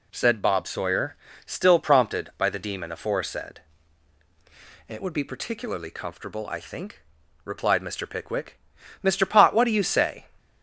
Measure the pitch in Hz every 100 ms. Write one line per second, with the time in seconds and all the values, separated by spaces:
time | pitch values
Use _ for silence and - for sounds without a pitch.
0 | _ - 120 110 104 95 - - 92 95
1 | 139 - - - - - 185 170 - 139
2 | - 92 82 - 98 98 101 95 85 82
3 | 107 98 - 78 - - _ _ _ _
4 | _ _ _ _ _ - - - - -
5 | 196 151 131 123 - 220 233 92 82 -
6 | 87 - 101 107 110 85 - 107 208 -
7 | _ _ _ _ - 101 107 95 92 -
8 | 90 92 - 117 - _ _ _ - -
9 | 190 - 190 214 170 214 240 214 190 135
10 | 82 - - - _ _